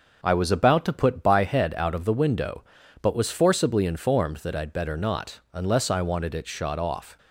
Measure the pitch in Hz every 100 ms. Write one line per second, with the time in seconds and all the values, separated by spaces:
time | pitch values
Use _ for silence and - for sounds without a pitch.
0 | _ _ 87 90 87 92 123 160 - -
1 | 131 - 101 101 98 139 87 - 82 82
2 | 90 113 151 101 73 - _ - - -
3 | 107 85 110 - 175 185 143 107 92 82
4 | - 135 78 78 85 78 76 87 80 78
5 | 107 80 - - _ 90 92 123 - 92
6 | 87 87 82 78 - - 78 78 85 71
7 | - - _